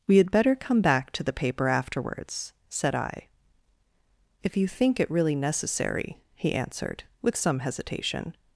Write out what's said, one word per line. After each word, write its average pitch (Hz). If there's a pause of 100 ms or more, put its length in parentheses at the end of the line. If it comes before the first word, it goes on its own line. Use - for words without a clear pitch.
"'We 196
had 190
better 240
come 247
back 135
to -
the 135
paper 131
afterwards,' - (160)
said 135
I. - (1160)
"'If -
you 190
think 254
it -
really 160
necessary,' - (160)
he -
answered, - (180)
with 233
some 139
hesitation. - (200)